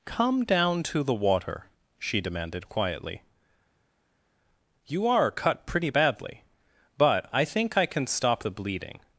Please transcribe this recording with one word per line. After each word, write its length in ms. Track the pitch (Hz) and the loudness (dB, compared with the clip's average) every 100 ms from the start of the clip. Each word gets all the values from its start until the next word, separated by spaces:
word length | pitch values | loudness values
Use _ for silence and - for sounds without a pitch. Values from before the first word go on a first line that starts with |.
"Come 400 | - - 240 262 | -8 0 2 2
down 360 | 233 180 175 175 | 2 2 2 0
to 200 | - 156 | -2 -2
the 100 | 135 | 0
water," 540 | 113 101 92 - - - _ _ _ | 2 4 2 0 -10 -12 _ _ _
she 220 | - 104 | -4 -2
demanded 480 | 90 85 85 90 - | -2 -6 -6 -8 -6
quietly, 520 | - 95 78 - - _ _ _ _ _ _ _ _ _ _ _ _ _ _ _ _ | -4 -2 -4 -8 -12 _ _ _ _ _ _ _ _ _ _ _ _ _ _ _ _
"you 200 | - 160 | -6 -2
are 240 | 226 240 123 | 2 4 2
cut 360 | - 170 - | 2 -2 -2
pretty 240 | - 170 165 | -4 -4 0
badly, 560 | 143 151 110 - - _ _ _ _ _ | 2 2 0 -12 -14 _ _ _ _ _
but 320 | - 143 98 - | 2 4 4 0
I 100 | 127 | -2
think 320 | 147 214 226 | 0 -2 0
I 120 | - 175 | 0 0
can 180 | 151 | -2
stop 400 | 127 - 123 117 | -4 0 0 0
the 100 | 104 | -4
bleeding. 500 | 95 101 95 - - _ | -6 -6 -6 -8 -16 _